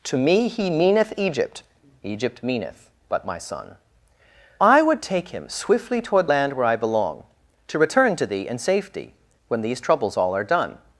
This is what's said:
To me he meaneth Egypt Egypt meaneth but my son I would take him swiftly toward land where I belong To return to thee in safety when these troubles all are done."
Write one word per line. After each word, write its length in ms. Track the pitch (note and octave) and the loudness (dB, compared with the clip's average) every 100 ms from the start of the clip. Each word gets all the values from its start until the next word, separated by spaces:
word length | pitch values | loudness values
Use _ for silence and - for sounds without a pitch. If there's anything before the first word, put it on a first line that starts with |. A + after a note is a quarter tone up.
To 120 | - C3+ | -4 0
me 300 | C#3 F#3+ A#3+ | 4 4 2
he 220 | - F#3+ | -2 -2
meaneth 440 | D#3 F3+ G#3+ A3 | 2 4 4 0
Egypt 480 | - F#3+ C3+ - - _ _ _ _ | -2 -4 -2 -6 -8 _ _ _ _
Egypt 380 | G2+ G#2 A#2+ - | -10 -4 -4 -4
meaneth 460 | A#2+ B2 D#2 - _ _ _ | -6 -4 -6 -14 _ _ _
but 180 | - | -4
my 120 | G2 E2+ | -4 -10
son 380 | - C#2+ G1+ F#2+ _ _ _ _ _ _ _ _ | -10 -12 -12 -20 _ _ _ _ _ _ _ _
I 220 | G3+ C#4 | 6 6
would 200 | D#4 C4+ | 4 0
take 280 | - F#3 F3+ | -2 -4 -4
him 180 | G2 D2 | -12 -10
swiftly 540 | - - A#3 A#3+ A#3+ | -10 0 0 2 -6
toward 260 | A#3 G3 E3 | 2 0 2
land 220 | C#3+ C#3 | 2 0
where 140 | C3 A#2 | 0 0
I 100 | A2+ | 2
belong 480 | A2+ A2 F#2 C2+ - _ _ _ - | 0 0 -2 -6 -18 _ _ _ -8
To 100 | D#3+ | 0
return 360 | D#3 C4 C4 E3+ | 2 4 2 0
to 100 | A#2 | -4
thee 200 | G2 F#2+ | -4 -6
in 120 | A#2+ | -4
safety 560 | - G3 F#3+ - A#1+ _ _ _ _ | 0 -2 -2 -14 -14 _ _ _ _
when 140 | A#2 | -4
these 180 | A2 B2 | -2 -4
troubles 360 | - D#3 G#2 G#2 | 0 0 0 -2
all 200 | F#2 F#2+ | -2 -2
are 80 | |
done." 340 | G#2 E3+ G#2+ - _ | -2 -2 -2 -10 _